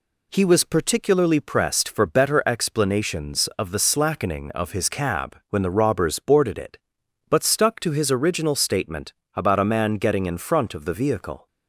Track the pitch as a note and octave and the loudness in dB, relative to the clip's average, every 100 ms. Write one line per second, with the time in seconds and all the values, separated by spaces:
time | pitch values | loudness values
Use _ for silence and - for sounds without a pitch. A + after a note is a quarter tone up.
0 | _ _ _ - F#3+ F3 - E3 - A#3 | _ _ _ 0 4 4 4 -2 0 -2
1 | - F#3 F3 D#3 - A#2+ E2 - - - | 2 2 4 2 0 0 0 -2 -4 -2
2 | G2 B2+ C#3 D3 - A#2+ - - G2 G2+ | 0 2 2 2 0 -2 -4 0 2 0
3 | G#2+ E2+ D2 C#2+ - - G2 G2 - D3 | -2 -6 -6 -4 -4 -4 -4 -2 0 0
4 | D#3 D3+ G2 D2 D2 - F2 G2 - - | -2 -2 -4 -4 -8 -6 -6 -4 -4 -2
5 | C#3+ E2+ B1+ - _ G#2 F#2 G2 A2 F#2+ | -2 -2 -6 -12 _ -2 0 2 2 2
6 | E2+ - - D3 A#2 D#2+ C2 - _ _ | 0 0 2 4 4 -4 -12 -18 _ _
7 | _ _ _ D#3 - - A3 - F3 C#3+ | _ _ _ 0 0 2 0 0 -4 -2
8 | C#3 B2+ D#3+ E3+ D#3 C#3+ - G2 D2+ D#2 | 0 2 2 0 -2 0 0 -2 -2 -8
9 | C#2 _ _ - F#2+ G2 G2+ A2+ G#2+ G#2+ | -10 _ _ -2 2 2 2 2 0 0
10 | A2 G2+ F#2 E2+ - E3 A2 E2 D2 E2+ | 0 0 -2 -4 -2 -2 -2 -6 -6 -4
11 | C#3+ G#2+ - C2+ _ _ | -2 -4 -8 -14 _ _